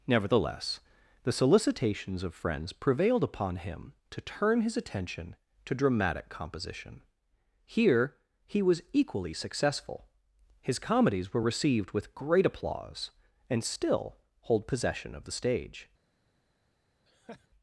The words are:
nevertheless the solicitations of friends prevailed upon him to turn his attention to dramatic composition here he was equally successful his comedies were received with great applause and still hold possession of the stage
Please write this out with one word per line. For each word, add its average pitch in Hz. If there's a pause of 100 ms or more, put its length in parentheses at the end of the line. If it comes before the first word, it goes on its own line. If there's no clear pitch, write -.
nevertheless 101 (440)
the 127
solicitations 120
of 87
friends 78
prevailed 180
upon 92
him 82 (160)
to -
turn 220
his 226
attention 90 (300)
to 139
dramatic 107
composition - (640)
here 147 (280)
he 208
was 180 (120)
equally 92
successful - (540)
his -
comedies 160
were 120
received 117
with -
great 170
applause - (400)
and 117
still - (260)
hold 107
possession -
of 71
the -
stage - (1700)